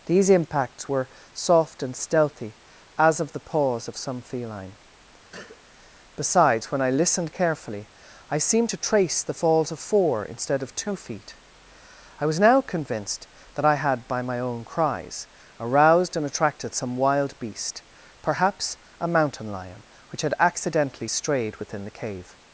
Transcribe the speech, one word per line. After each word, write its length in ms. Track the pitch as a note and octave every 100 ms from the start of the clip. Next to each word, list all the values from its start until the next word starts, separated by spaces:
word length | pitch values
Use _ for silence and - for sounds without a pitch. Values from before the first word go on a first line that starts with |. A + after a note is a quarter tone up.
These 260 | - F3+ F#3+
impacts 580 | F#3+ D#3 D3 B2+ - -
were 220 | C3+ B2+ - -
soft, 500 | - - E3+ D#3+ -
and 120 | C3
stealthy, 600 | B2+ - D#3+ D3 - G#2+ - - - - -
as 220 | D#3+ D#3+
of 140 | D3
the 80 | C3+
paws 480 | - D#3+ C#3 A#2 -
of 80 | -
some 240 | - B2
feline. 560 | - B2+ A#2 G#2 F#2+ G#2+ - - - - - - - - - - - - - -
Besides, 560 | C#3+ F#3 D3+ A2+ -
when 100 | C#3
I 80 | C3
listened 420 | C3+ F3 - E3
carefully, 560 | - F3 D#3 - G2+ G#2 - - - -
I 80 | D3+
seemed 320 | - A3+ A#3
to 80 | F#3+
trace 460 | - G#3+ F3+ -
the 100 | -
falls 380 | - E3 D#3+ D#3
of 80 | D#3+
four 460 | - G#3+ E3+ A2+
instead 380 | G2+ A2+ - C#3
of 100 | C3
two 220 | - -
feet. 420 | F#3+ - G#2 - - - - - - - - - -
I 60 |
was 140 | D3+ D#3+
now 220 | G#3+ C4+
convinced 680 | - C3 B2+ A2+ G2 - - - -
that 120 | -
I 100 | D3+
had 320 | C#3+ D3 B2 A#2
by 140 | B2
my 180 | B2 B2
own 260 | B2+ A#2+
cries 600 | A2+ - D#3 G2+ D2+ - - - - -
aroused 580 | A#2 C3+ D#3 E3+ F3+ E3+
and 80 |
attracted 480 | C#3+ - D3+ - A#2+
some 240 | - B2+ B2
wild 400 | C3+ C#3 C#3 -
beast, 440 | A2+ G2 - - - - - -
perhaps 560 | - C3+ F#3 - - - - -
a 80 | E3+
mountain 440 | E3+ D3+ - A2
lion 340 | G2 F#2 G#2 - - -
which 120 | -
had 100 | D3+ -
accidentally 680 | F3 - F3 D3+ C#3 - A2+
strayed 500 | - - C#3 A2 -
within 280 | G#2+ G#2
the 140 | G2+ -
cave. 380 | A#2 F#2+ F2+ - -